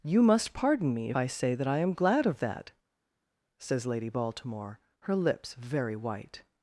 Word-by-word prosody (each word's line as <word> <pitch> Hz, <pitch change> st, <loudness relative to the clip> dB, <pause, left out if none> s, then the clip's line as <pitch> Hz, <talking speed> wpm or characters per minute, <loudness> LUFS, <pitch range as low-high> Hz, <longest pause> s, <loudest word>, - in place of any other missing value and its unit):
"You 195 Hz, +11 st, +5 dB
must 225 Hz, 0 st, +5 dB
pardon 260 Hz, -, +2 dB
me 115 Hz, 0 st, -4 dB
I 130 Hz, -1 st, +1 dB
say 125 Hz, -1 st, -1 dB
that 135 Hz, +2 st, -2 dB
I 140 Hz, +2 st, +2 dB
am 180 Hz, +3 st, +1 dB
glad 185 Hz, -, +4 dB
of 165 Hz, -, +1 dB
that," -, -, -5 dB, 0.9 s
says 125 Hz, -2 st, -3 dB
Lady 115 Hz, -2 st, -3 dB
Baltimore, 115 Hz, -3 st, -6 dB, 0.2 s
her 195 Hz, -, -1 dB
lips 185 Hz, -4 st, 0 dB
very 125 Hz, -2 st, -3 dB
white. 110 Hz, -1 st, -8 dB
130 Hz, 170 wpm, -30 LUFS, 115-180 Hz, 0.9 s, You